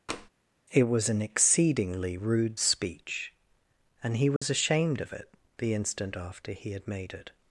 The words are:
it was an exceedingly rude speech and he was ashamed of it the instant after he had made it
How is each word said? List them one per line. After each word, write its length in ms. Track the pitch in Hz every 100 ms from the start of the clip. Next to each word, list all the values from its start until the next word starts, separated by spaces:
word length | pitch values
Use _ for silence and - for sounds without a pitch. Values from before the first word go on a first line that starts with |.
| - - - _ _ _ _
it 160 | 135 120
was 220 | 120 107
an 140 | 107
exceedingly 960 | 107 - - - 170 127 92 92 90 90
rude 420 | 107 113 113 110
speech 720 | - - 95 80 - - - _ _ _ _ _ _ _
and 140 | 117 113
he 120 | 143
was 200 | 143 -
ashamed 500 | 135 - 156 165 131
of 140 | -
it 160 | - - _ _ -
the 140 | 117
instant 440 | 107 101 - 98 95
after 340 | 90 - -
he 220 | 98 110
had 160 | 98 -
made 240 | 98 92
it 180 | 90 - _ _